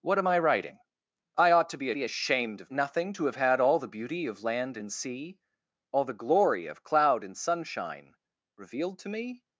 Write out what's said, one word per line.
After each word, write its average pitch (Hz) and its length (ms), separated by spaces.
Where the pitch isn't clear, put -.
What 190 160
am 190 80
I 180 140
writing? 147 400
I 170 140
ought 170 180
to 156 80
be 135 140
be 107 140
ashamed 117 580
of 90 100
nothing 156 400
to 180 140
have 120 100
had 131 240
all 139 180
the 127 140
beauty 127 340
of 104 160
land 120 360
and 104 120
sea, 139 480
all 135 140
the 120 80
glory 117 520
of 76 180
cloud 143 400
and 95 120
sunshine, 87 800
revealed 156 440
to 202 100
me? 240 340